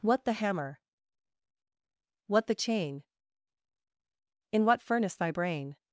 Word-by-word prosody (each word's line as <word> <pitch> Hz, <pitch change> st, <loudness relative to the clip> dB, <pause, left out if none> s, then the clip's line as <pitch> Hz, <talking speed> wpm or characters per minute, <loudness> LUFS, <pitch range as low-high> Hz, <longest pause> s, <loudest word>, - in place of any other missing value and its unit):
What 245 Hz, +4 st, +2 dB
the 240 Hz, -, +2 dB
hammer? 180 Hz, -11 st, -3 dB, 1.5 s
what 220 Hz, +2 st, +4 dB
the 225 Hz, -, +1 dB
chain? 165 Hz, -13 st, -2 dB, 1.5 s
In 215 Hz, 0 st, +5 dB
what 235 Hz, +2 st, +5 dB
furnace 235 Hz, -6 st, 0 dB
thy 170 Hz, -2 st, -1 dB
brain? 160 Hz, -5 st, -3 dB
205 Hz, 110 wpm, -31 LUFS, 155-225 Hz, 1.5 s, In